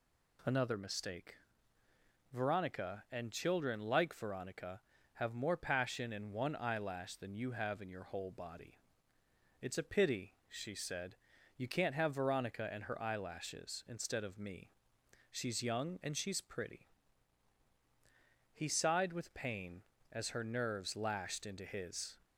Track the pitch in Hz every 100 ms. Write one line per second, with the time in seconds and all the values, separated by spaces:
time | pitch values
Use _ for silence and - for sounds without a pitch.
0 | _ _ _ _ - 131 123 107 98 -
1 | 104 87 - - - _ _ _ _ _
2 | _ _ _ 123 131 175 170 - 90 101
3 | - 120 117 - 165 180 139 110 107 139
4 | 170 - 110 95 92 - 90 95 _ -
5 | _ - 117 120 143 170 - 139 123 -
6 | 120 104 104 104 139 151 120 110 101 90
7 | 92 - 98 101 127 113 107 104 95 92
8 | 92 101 95 90 87 82 - - _ _
9 | _ _ _ _ _ _ 131 165 156 -
10 | 185 107 98 _ _ - - 98 - 90
11 | 92 - _ - - - 123 175 180 139
12 | 160 135 135 135 120 - 107 104 104 -
13 | 113 107 90 85 - 98 - - - -
14 | - 117 104 98 104 87 - _ _ _
15 | _ - - - 127 110 120 117 156 180
16 | 151 147 196 185 - - 110 - - _
17 | _ _ _ _ _ _ _ _ _ _
18 | - - - _ _ - 151 - 160 170
19 | 190 170 - - 127 107 90 87 - _
20 | _ 117 107 120 113 120 117 104 95 -
21 | 107 101 90 - 107 95 92 104 87 -
22 | - - _